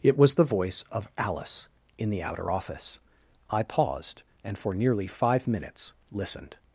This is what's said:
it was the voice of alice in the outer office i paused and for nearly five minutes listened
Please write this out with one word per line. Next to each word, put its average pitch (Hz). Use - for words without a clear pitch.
it 135
was 143
the 170
voice 92
of 110
alice -
in 113
the 95
outer 87
office 92
i 107
paused -
and 101
for 101
nearly 104
five 127
minutes -
listened 95